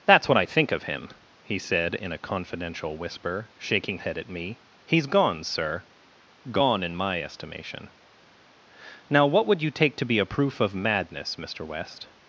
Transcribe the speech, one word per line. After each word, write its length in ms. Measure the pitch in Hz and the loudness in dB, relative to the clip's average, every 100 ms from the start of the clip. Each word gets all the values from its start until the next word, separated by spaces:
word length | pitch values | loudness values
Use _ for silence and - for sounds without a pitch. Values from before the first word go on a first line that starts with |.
"That's 220 | - 202 - | 8 6 8
what 100 | 120 | 4
I 80 | |
think 260 | 90 - 156 | 4 0 0
of 120 | 80 | -2
him," 260 | - 71 65 - _ _ | -4 -8 -10 -18 _ _
he 160 | - 98 | -8 -6
said 340 | - 90 85 | -2 0 0
in 180 | - 95 | -4 -8
a 60 | 80 | -10
confidential 800 | - 98 87 87 87 82 80 78 | -6 -6 -4 -8 -8 -6 -8 -8
whisper, 540 | 85 - 85 92 113 | -10 -8 -6 -6 -8
shaking 440 | - - 104 - 90 | -14 -2 -2 -2 -6
head 180 | - 85 | -6 -8
at 120 | - | -8
me. 300 | 90 87 120 _ - | -8 -8 -12 _ -20
"He's 220 | - 165 139 | 2 2 4
gone, 380 | 196 151 80 | 2 2 0
sir, 400 | 82 - 78 82 - _ _ _ _ _ 131 | -6 -4 -4 -4 -10 _ _ _ _ _ -4
gone, 320 | 101 135 104 | 2 2 2
in 140 | 87 | -2
my 260 | 87 95 87 | -2 -2 -2
estimation. 680 | 73 - 80 78 - - - - _ _ _ _ _ _ _ - - - - | -6 -12 -14 -12 -14 -14 -16 -20 _ _ _ _ _ _ _ -20 -20 -20 2
Now 160 | 147 143 | 4 6
what 180 | 175 | 6
would 160 | 220 190 | 6 2
you 80 | 151 | 2
take 260 | - 151 - | 2 2 2
to 80 | |
be 120 | 123 113 | 0 2
a 80 | |
proof 340 | 95 - 139 - | 2 0 0 2
of 140 | 107 | 0
madness, 640 | 98 107 104 82 73 71 - | 0 0 0 -2 -8 -10 -10
Mister 260 | 78 - | -12 -10
West?" 440 | 78 78 - - - - | -8 -8 -10 -12 -20 -20